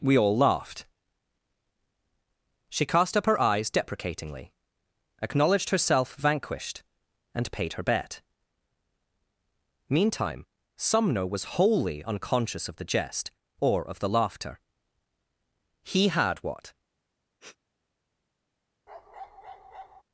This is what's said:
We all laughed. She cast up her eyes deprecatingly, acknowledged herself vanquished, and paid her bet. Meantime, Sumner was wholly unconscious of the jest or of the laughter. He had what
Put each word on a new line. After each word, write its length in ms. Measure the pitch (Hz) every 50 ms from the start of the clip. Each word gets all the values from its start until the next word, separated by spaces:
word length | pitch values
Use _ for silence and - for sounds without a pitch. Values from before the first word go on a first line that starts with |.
We 160 | 123 135 135
all 180 | 127 107 101 104
laughed. 520 | 117 139 123 92 69 - - - - - _ _ _ _ _ _ _ _ _ _ _ _ _ _ _ _ _ _ _ _ _ _ _ _ _ _ _ _ _ _ _ _ _ _ _ _ _
She 180 | - - 151
cast 280 | - - 170 180 - -
up 120 | 214 -
her 140 | - 220 -
eyes 280 | 127 113 104 104 110 -
deprecatingly, 840 | - 135 - - - - - 90 78 - 80 76 71 65 62 - _ _ _ _ _ _ _ _ _ _ _ _ _ _
acknowledged 500 | 110 - - 139 147 170 196 190 - -
herself 440 | 202 175 - - 156 131 127 - -
vanquished, 680 | - 139 147 151 143 - - 73 - - - - - _ _ _ _ _ _ _ _ _ _ _
and 180 | 120 120 -
paid 220 | - - 92 82 -
her 100 | - 92
bet. 380 | 123 120 95 - - - - _ _ _ _ _ _ _ _ _ _ _ _ _ _ _ _ _ _ _ _ _ _ _ _ _ _ _ _ _ _ _ _ _ _
Meantime, 560 | 135 160 202 220 - - 101 82 65 62 - _ _ _ _ _ _
Sumner 500 | - - - - 220 226 190 123 98 95
was 300 | 92 101 95 - - -
wholly 500 | - 185 220 226 180 110 90 76 76 85
unconscious 640 | 104 107 98 - - 131 123 117 - - 85 -
of 80 | - 82
the 80 | - 90
jest 480 | - - 110 82 - - - - - _ _ _ _ _ _
or 260 | 143 135 104 90 -
of 120 | - - -
the 100 | - 98
laughter. 500 | 104 117 113 101 - - - 69 64 _ _ _ _ _ _ _ _ _ _ _ _ _ _ _ _ _ _ _ _ _ _ _ _ _
He 280 | _ - - 185 196 196
had 300 | 151 165 123 95 82 -
what 360 | - 80 - - - - _ _ _ _ _ _ _ _ _ _ _ _ _ _ - - - _ _ _ _ _ _ _ _ _ _ _ _ _ _ _ _ _ _ _ _ _ _ _ _ _ _ - - - _ _ - - 762 - 415 392 427 762 762 784 784 762 880 831 762 - - 762 _ _